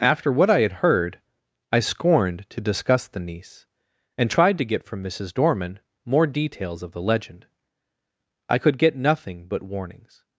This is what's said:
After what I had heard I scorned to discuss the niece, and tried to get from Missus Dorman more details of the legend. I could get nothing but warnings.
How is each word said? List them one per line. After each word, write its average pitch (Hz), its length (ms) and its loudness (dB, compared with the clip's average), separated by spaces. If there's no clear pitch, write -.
After 135 300 2
what 151 180 4
I 175 120 4
had 104 220 0
heard 92 360 2
I 117 80 4
scorned 101 720 0
to 87 180 -8
discuss 123 400 0
the - 120 -10
niece, 87 480 -12
and 120 140 0
tried 185 260 4
to 151 80 -2
get 107 180 -4
from 98 200 -10
Missus 92 280 -8
Dorman 95 480 -2
more 147 220 2
details 101 560 -6
of 87 80 -12
the 87 100 -8
legend. 98 440 -2
I 123 100 2
could 135 200 2
get 151 180 2
nothing 127 500 -4
but 95 160 -6
warnings. 95 600 -10